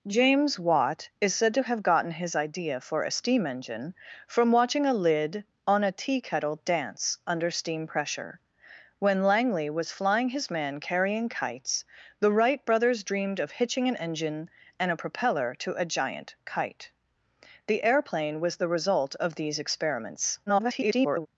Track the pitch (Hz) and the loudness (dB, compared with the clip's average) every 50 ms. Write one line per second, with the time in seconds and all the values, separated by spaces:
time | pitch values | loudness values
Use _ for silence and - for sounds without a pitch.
0 | _ 202 202 233 247 262 269 277 294 285 277 190 170 170 165 147 123 131 156 - | _ 0 2 4 6 6 6 4 4 2 0 0 2 4 4 6 4 2 0 -6
1 | - - _ _ 208 196 196 - 226 226 220 269 254 233 240 220 196 190 170 151 | -12 -20 _ _ -2 0 2 2 2 2 2 2 0 0 -2 0 4 4 4 4
2 | - 170 160 156 175 165 170 156 151 156 151 185 175 156 135 127 - - 160 151 | 4 0 -4 -6 -6 -2 -2 -2 -2 -2 -6 -6 -4 -4 -4 -4 -4 -4 -2 -2
3 | - - - - - 240 254 254 180 143 127 127 131 - 113 110 123 170 - _ | -2 -2 -4 -2 0 2 2 2 2 0 -4 -6 -8 -8 -8 -8 -8 -10 -10 _
4 | - - - - - _ - 240 240 240 233 240 240 247 - 294 285 277 262 208 | -20 -20 -20 -20 -18 _ 2 2 4 6 6 6 4 4 2 0 2 2 2 2
5 | 175 165 156 151 151 151 175 208 202 _ _ _ _ - 202 208 208 196 190 - | 2 2 2 2 0 -2 -4 -8 -10 _ _ _ _ 2 2 4 2 0 -2 -4
6 | - - 269 254 - - 170 151 151 147 151 151 _ - 175 160 135 107 - - | -4 -2 -2 -2 -2 -2 -2 -2 0 -2 -4 -4 _ 0 0 0 -2 -6 -8 -6
7 | - - - _ _ - 139 135 165 175 165 - - 170 165 160 160 160 - 156 | -6 -6 -6 _ _ -4 -2 -2 -2 -2 -2 -4 -4 -4 -4 -4 -6 -4 -4 -4
8 | 147 - - - 95 87 - - _ _ _ _ - - - - - _ _ _ | -4 -4 -6 -8 -10 -12 -14 -20 _ _ _ _ -20 -20 -20 -20 -20 _ _ _
9 | 202 202 196 190 190 196 202 220 254 262 208 165 151 147 151 165 160 - - - | 2 2 2 4 4 4 4 4 4 2 0 0 -2 -2 -2 -2 -4 -4 -6 -2
10 | 190 190 202 226 254 254 240 285 269 - 170 160 147 139 139 147 - - 180 180 | 2 2 2 2 2 0 -2 -4 -6 -4 -4 -2 -2 -2 -4 -6 -4 -2 0 2
11 | 185 196 208 220 233 233 - - 135 120 117 131 _ - - - - _ - - | 2 2 0 -2 -2 -4 -4 -4 -4 -4 -6 -8 _ -6 -6 -6 -8 _ -20 -20
12 | - - _ _ 208 208 208 214 226 247 285 269 _ - 226 226 233 247 254 220 | -20 -20 _ _ 2 4 4 4 4 4 2 0 _ 0 2 4 4 2 2 0
13 | 196 - 202 196 196 196 196 185 147 151 - - 247 240 - 262 247 254 247 - | -2 -4 -2 -2 -2 -2 -2 -4 -4 -6 -2 -2 -2 -2 0 0 0 0 0 -2
14 | 165 165 160 151 160 156 151 156 160 - _ _ - - _ _ 185 185 170 - | -4 -4 -4 -2 -2 -4 -4 -6 -8 -10 _ _ -20 -20 _ _ -2 -2 -2 -2
15 | - 160 - - 240 254 196 147 123 120 131 _ - - - - 180 165 - 170 | -4 -8 -6 0 0 0 2 2 0 -2 -4 _ -6 -6 -2 -4 -4 -2 -2 -2
16 | 135 127 98 71 71 - - _ _ - - 233 135 101 - _ - - _ _ | -2 -2 -4 -8 -12 -16 -20 _ _ -8 -4 -4 -4 -4 -8 _ -20 -20 _ _
17 | _ _ _ _ _ _ _ _ - - - - _ - 220 - - 226 247 294 | _ _ _ _ _ _ _ _ -20 -20 -20 -14 _ -2 -2 2 2 4 2 2
18 | 285 - - 160 151 151 151 156 165 175 165 - 190 165 175 165 151 196 196 156 | 2 0 -4 -2 -2 -2 -2 -2 -2 -2 -2 -2 -2 0 0 0 2 2 2 2
19 | 135 139 - - - 175 - - 160 151 151 151 143 - - - 165 156 139 117 | 0 -2 -4 -4 -4 -4 -2 -4 -4 -4 -4 -4 -4 -6 -4 -2 -2 -2 -2 -2
20 | 113 101 - - - - - - _ 202 202 196 220 247 - - 262 220 - 247 | -6 -8 -6 -4 -4 -4 -4 -6 _ 2 2 2 2 0 -4 0 -2 0 2 2
21 | 262 147 135 170 156 _ _ | 2 2 0 -2 -4 _ _